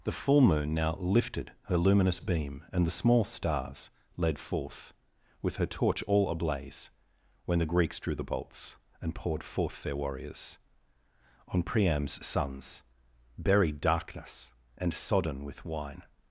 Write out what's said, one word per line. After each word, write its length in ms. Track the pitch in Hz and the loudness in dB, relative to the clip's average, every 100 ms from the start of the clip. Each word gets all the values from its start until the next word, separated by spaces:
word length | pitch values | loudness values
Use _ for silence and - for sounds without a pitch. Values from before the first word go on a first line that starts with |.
The 80 | - | -4
full 300 | - - 147 | -2 4 8
moon 320 | 120 76 73 | 8 6 2
now 220 | 80 80 78 | 0 0 0
lifted 520 | 90 107 - - - - | 2 2 2 -6 -8 -14
her 140 | - 85 | -2 4
luminous 420 | 90 101 92 - | 6 6 4 2
beam 440 | - 85 71 69 - | -2 -2 -2 -8 -4
and 160 | 90 87 | 0 2
the 40 | |
small 320 | - 117 120 | 4 4 4
stars 680 | 107 - 82 73 65 - - _ _ - | 2 0 0 -2 -2 -8 -12 _ _ -2
Led 220 | 82 76 | 0 -2
forth, 540 | - 85 69 - - - _ _ _ _ | -4 -4 -4 -12 -18 -20 _ _ _ _
with 160 | 92 - | -4 -2
her 80 | |
torch 360 | 90 - 113 - | -4 0 0 0
all 260 | - 101 98 | 0 2 2
ablaze; 600 | 82 82 69 69 - - _ _ _ _ _ | 0 -2 -2 -6 -10 -10 _ _ _ _ _
when 140 | - 87 | 0 2
the 60 | |
Greeks 340 | 80 87 82 - | 4 2 2 0
drew 160 | - | -4
the 80 | 73 | -4
bolts 540 | 71 65 - - - - _ _ | -4 -4 -6 -6 -6 -8 _ _
And 140 | 82 | -6
poured 280 | - 87 78 | -4 -4 -4
forth 400 | - - 80 - | -4 -2 -2 -4
their 120 | 76 | -6
warriors, 640 | 71 69 67 73 - - - _ _ _ _ _ _ _ _ - | -4 -4 -6 -10 -8 -8 -8 _ _ _ _ _ _ _ _ -4
on 160 | 92 | -2
Priam's 600 | - 113 95 76 71 - | 0 2 2 2 -2 -4
sons, 580 | - - 71 67 - - _ _ _ _ _ - | -2 0 -2 -4 -6 -8 _ _ _ _ _ -2
buried 420 | 85 101 85 73 | 2 4 4 2
darkness 760 | 80 82 - - - - - _ _ - | 0 0 -2 -14 -8 -8 -8 _ _ -4
And 160 | 90 | -2
sodden 500 | - - 101 85 69 | 0 2 2 0 -4
with 220 | 71 - | -8 -10
wine. 380 | 85 78 73 71 - _ _ | -8 -6 -8 -12 -18 _ _